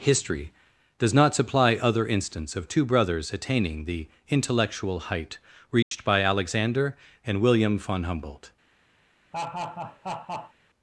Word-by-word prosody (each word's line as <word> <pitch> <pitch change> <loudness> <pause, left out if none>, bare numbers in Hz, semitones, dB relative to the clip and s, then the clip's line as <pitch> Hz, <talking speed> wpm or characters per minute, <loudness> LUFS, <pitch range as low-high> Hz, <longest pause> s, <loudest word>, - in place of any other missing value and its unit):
History 80 - +1 0.5
does 115 -1 +2
not 145 +1 +7
supply 125 -4 +4
other 115 -2 +1
instance 95 -8 -3
of 95 -2 -6
two 155 -2 +2
brothers 95 - +1
attaining 95 - -2
the 85 -2 -6 0.2
intellectual 115 -9 0
height 80 -2 -5 0.3
reached 115 -1 0
by 100 -2 +4
Alexander 110 +9 +1 0.3
and 105 -6 -2
William 110 -3 +4
von 95 -3 -4
Humboldt. 75 -5 -9
105 Hz, 110 wpm, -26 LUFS, 90-125 Hz, 0.5 s, not